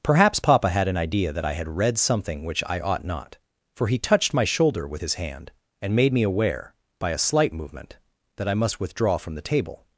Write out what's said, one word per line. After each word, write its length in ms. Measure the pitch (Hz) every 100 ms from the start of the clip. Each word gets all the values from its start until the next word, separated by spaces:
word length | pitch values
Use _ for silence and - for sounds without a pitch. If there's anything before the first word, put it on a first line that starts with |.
Perhaps 360 | - 151 202 -
Papa 320 | - 131 95
had 180 | 95 95
an 100 | 92
idea 360 | 82 101 85
that 120 | 78
I 80 | 78
had 140 | 73 80
read 300 | 80 113 113
something 480 | - 113 90 76
which 180 | 80 - -
I 120 | 90
ought 240 | 95 90
not, 340 | 87 80 - - _ _ _
for 120 | - 110
he 120 | 123
touched 340 | - 208 -
my 120 | 139
shoulder 420 | 110 - 160 104 71
with 160 | 76
his 140 | 82
hand 380 | - 82 67 - _ _ _
and 140 | 98
made 200 | 110 135
me 100 | 127
aware, 520 | 104 98 107 67 - _ _ _
by 140 | 90
a 60 | 78
slight 340 | - 151 151
movement, 440 | 80 76 - - - _ _ _ -
that 120 | 101
I 60 |
must 260 | 101 113 -
withdraw 380 | 92 - 110 85
from 180 | - 76
the 60 |
table. 420 | - 147 85 - _